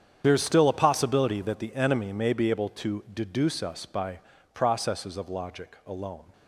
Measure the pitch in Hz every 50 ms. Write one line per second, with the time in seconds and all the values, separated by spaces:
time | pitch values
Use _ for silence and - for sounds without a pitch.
0 | _ _ _ _ - 143 143 135 - - - 165 156 139 127 - 160 151 139 -
1 | - 120 127 135 135 123 107 101 95 107 107 - 110 110 - 135 131 139 139 120
2 | 104 98 98 104 113 117 120 117 117 113 113 101 104 101 - - - 110 104 104
3 | - - 98 107 110 98 90 123 143 160 - - 104 87 80 - - - - 104
4 | 92 95 90 90 _ - - _ _ _ _ - 127 120 117 113 - 117 101 -
5 | - 98 85 95 90 85 92 92 90 90 90 - 90 _ - - _ 104 98 92
6 | 101 98 90 78 - 90 - _ _